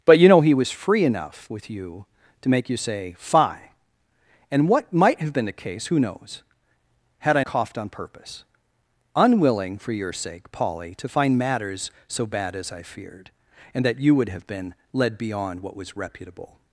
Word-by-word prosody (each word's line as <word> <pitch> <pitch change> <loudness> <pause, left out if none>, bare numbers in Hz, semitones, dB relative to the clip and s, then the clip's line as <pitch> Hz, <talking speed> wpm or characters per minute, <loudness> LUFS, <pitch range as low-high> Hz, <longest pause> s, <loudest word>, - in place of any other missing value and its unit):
But 160 -1 +10
you 180 - +11
know 185 -3 +10
he 155 0 +6
was 130 -3 +1
free 200 -2 +1
enough 95 - -4
with 105 -1 -12
you, 95 -2 -12 0.4
to 130 - -3
make 125 -1 +2
you 125 - -2
say 100 -6 -6
'Fie!' - - +1 0.8
And 140 +2 +2
what 260 - +2
might 175 0 +4
have 155 -2 -4
been 130 -5 -1
the 100 - -5
case, 110 +4 -9
who 165 - +1
knows? 115 -9 -5 0.8
had 150 -1 +2
I 140 - +3
coughed 115 -2 -4
on 110 -3 -6
purpose: 100 - -15 0.7
unwilling, 130 - +3
for 115 +3 -8
your 100 -4 -5
sake, 85 +1 -10
Polly, 85 +1 -6
to 125 - -9
find 135 -1 +2
matters 105 -7 -3 0.2
so 120 - -3
bad 100 -3 -6
as 95 -1 -8
I 85 -1 -14
feared, - - -18 0.4
and 130 0 -2
that 125 +1 0
you 150 +1 +6
would 130 -4 +1
have 90 -3 -11
been 95 -4 -10 0.2
led 120 -4 -1
beyond 100 -5 -6
what 100 +1 -12
was 95 -2 -13
reputable." - - -13
115 Hz, 185 wpm, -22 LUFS, 95-140 Hz, 0.8 s, you